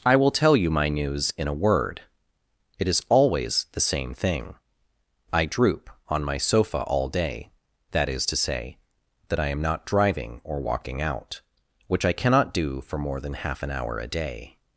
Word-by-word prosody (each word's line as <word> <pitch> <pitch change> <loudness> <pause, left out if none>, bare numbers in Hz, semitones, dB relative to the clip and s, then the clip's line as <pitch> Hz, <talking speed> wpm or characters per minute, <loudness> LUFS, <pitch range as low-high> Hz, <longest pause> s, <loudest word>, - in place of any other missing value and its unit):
"'I 125 +1 +7
will 135 +1 +6
tell 155 +1 +6
you 85 - +2
my 75 -1 +2
news 70 -1 -1
in - - -3
a 75 - -2
word: 105 +7 +1 0.8
it - - -1
is - - +3
always - - +4
the - - -6
same 65 -2 +1
thing; - - -3 0.8
I 80 -1 +3
droop 75 - +1 0.2
on 75 -1 -1
my 70 -1 -3
sofa 110 -1 +3
all 70 -1 -1
day, 65 - -4 0.4
that 70 - +1
is 65 -2 -1
to - - 0
say, - - -1 0.5
that - - -1
I 75 -2 0
am 70 +1 -3
not 80 0 -2
driving 100 -12 +1
or 75 -2 -6
walking 65 0 -4
out, 75 -4 -5 0.4
which 90 0 -1
I 90 - +4
cannot 130 +7 +3
do 75 -8 -2
for 75 - -8
more 70 -2 -4
than 70 +1 -8
half - - -6
an 70 - -5
hour 65 -3 -4
a - - -8
day. 80 -5 -7
75 Hz, 185 wpm, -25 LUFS, 70-90 Hz, 0.8 s, I